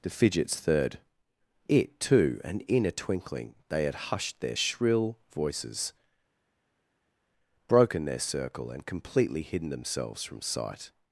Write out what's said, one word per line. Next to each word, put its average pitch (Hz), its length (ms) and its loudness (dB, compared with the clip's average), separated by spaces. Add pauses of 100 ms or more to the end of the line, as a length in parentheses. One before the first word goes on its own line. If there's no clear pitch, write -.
The 92 80 -6
Fidgets 90 500 2
third 73 400 2 (720)
it, - 300 2
too, 78 420 4
and 87 200 -6
in 117 220 2
a 85 60 0
twinkling 65 640 -6 (140)
they 78 160 0
had 69 100 -2
hushed - 460 -6
their - 160 -4
shrill 113 640 0 (120)
voices, 71 640 -6 (1700)
broken 117 380 6
their 64 140 -4
circle, 65 500 -6
and 62 160 -12
completely 85 560 -2
hidden 80 280 -6
themselves 62 540 -6
from 52 180 -12
sight. - 500 -8 (200)